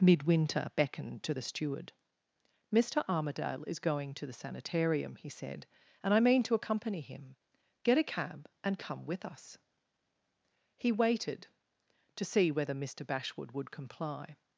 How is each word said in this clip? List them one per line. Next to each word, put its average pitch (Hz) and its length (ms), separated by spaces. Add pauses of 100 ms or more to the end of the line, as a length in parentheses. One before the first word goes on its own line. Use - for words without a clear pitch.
Midwinter 160 720
beckoned 127 460
to 147 140
the 131 80
steward. - 500 (800)
"Mister 240 380
Armadale 147 580
is 170 140
going 143 340
to 143 120
the 131 60
Sanitarium," 135 840
he - 120
said, 139 380 (380)
"and 196 80
I 220 80
mean 247 220
to 233 120
accompany 214 460
him. 131 340 (480)
Get 247 140
a 311 80
cab 151 420 (160)
and 196 160
come 131 260
with 165 200
us." - 320 (1200)
He 240 160
waited, 226 540 (680)
to 196 100
see 185 240
whether 143 260
Mister 139 280
Bashwood 131 480
would 135 200
comply. 147 680 (220)